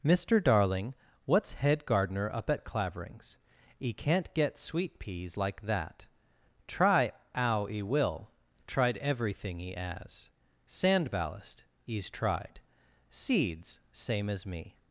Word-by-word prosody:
"Mister 180 +8 +5
Darling 105 - +4 0.3
what's 190 +9 +3
head 150 +1 +2
gardener 100 +1 +2
up - - -5
at - - +1
Claverings, - - -5 0.4
'e 125 -4 -3
can't 170 +8 0
get 150 -3 +1
sweet 170 +2 -3
peas 90 -2 -8
like 100 +1 -3
that, 100 -7 -3 0.6
try - - +5 0.2
'ow 115 -5 +2
'e 105 -1 -4
will. 140 +8 0 0.3
Tried 125 -2 +2
everything 110 -9 -2
'e 90 +1 -8
'as. 90 -1 -7 0.4
Sand 185 -6 +3
ballast, 85 - -5 0.2
'e's 105 -5 -4
tried. - - -2 0.5
Seeds 80 +6 +1
same 105 -2 -1
as 100 -2 -3
me. 85 -4 -9
105 Hz, 125 wpm, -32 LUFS, 95-145 Hz, 0.6 s, Mister